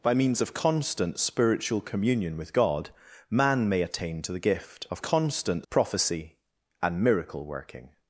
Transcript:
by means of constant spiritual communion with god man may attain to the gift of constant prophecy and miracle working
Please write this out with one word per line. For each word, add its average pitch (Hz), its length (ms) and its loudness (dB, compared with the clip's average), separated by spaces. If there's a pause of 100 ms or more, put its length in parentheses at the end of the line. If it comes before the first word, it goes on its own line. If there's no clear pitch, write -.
by 120 120 2
means 127 280 2
of 110 120 -2
constant 143 640 0
spiritual 113 640 2
communion 101 560 0
with 80 160 -8
god 80 360 2 (400)
man 127 400 2
may 95 120 2
attain 82 420 -4
to - 80 -8
the 90 80 -6
gift - 500 -2
of - 140 -8
constant 147 680 -2
prophecy 87 680 -2 (460)
and 87 200 0
miracle 82 420 0
working 67 460 -12 (180)